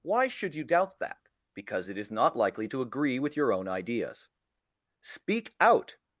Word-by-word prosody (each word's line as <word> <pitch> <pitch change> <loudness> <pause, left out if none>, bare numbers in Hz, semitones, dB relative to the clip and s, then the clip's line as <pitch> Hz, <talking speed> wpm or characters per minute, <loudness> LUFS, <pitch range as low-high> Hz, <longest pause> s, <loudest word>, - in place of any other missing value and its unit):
"Why 255 +3 +3
should 195 - -5
you 155 - -5
doubt 185 +4 +2
that?" - - -9 0.2
"Because 90 - -6
it 100 - -9
is 105 0 -7
not 110 - +3
likely 110 - 0
to 135 - -3
agree 130 +1 -1
with 145 +1 -3
your 145 - +3
own 95 0 -3
ideas." 95 +5 -4 0.7
"Speak 220 +3 -4
out - - +6
135 Hz, 175 wpm, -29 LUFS, 110-180 Hz, 0.7 s, out